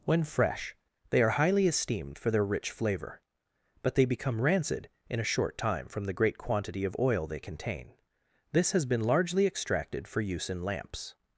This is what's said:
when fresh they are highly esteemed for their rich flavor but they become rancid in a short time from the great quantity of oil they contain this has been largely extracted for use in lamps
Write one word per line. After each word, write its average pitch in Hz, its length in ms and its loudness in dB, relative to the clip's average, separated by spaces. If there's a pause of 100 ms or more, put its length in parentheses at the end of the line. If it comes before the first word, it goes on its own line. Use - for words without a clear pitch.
when 165 200 2
fresh - 520 -2 (360)
they 131 100 4
are 110 100 4
highly 190 360 4
esteemed 82 500 -2
for - 140 0
their 107 140 4
rich 101 260 -2
flavor 98 500 -4 (640)
but 131 120 0
they 135 100 8
become 120 360 -2
rancid 160 480 0 (200)
in 113 100 -4
a 113 60 -2
short - 320 0
time 90 320 -2
from 101 160 -6
the 98 80 -2
great 110 240 2
quantity 101 480 -2
of 92 140 -2
oil 107 280 2
they 78 120 -6
contain 76 560 -8 (580)
this 170 180 2
has 160 140 2
been 123 180 0
largely 170 420 2
extracted 82 600 -2
for - 140 -2
use 92 280 -4
in 90 140 -4
lamps - 520 -6 (240)